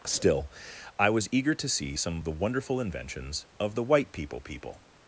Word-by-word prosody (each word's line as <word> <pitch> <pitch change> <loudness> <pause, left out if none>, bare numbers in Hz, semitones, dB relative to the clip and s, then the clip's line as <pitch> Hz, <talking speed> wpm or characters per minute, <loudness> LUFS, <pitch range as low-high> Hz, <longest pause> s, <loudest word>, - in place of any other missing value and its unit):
Still, 75 +2 +3 0.5
I 100 +1 +6
was 110 -3 +1
eager 135 +4 +4
to 145 -2 -4
see 70 - +1
some 80 +3 -1
of 80 - -7
the 80 - -3
wonderful 125 - -1
inventions 75 - -6
of 105 0 -1
the 120 - -1
white 145 0 +4
people 75 -5 -8
people. - - -12
100 Hz, 190 wpm, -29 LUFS, 80-130 Hz, 0.5 s, I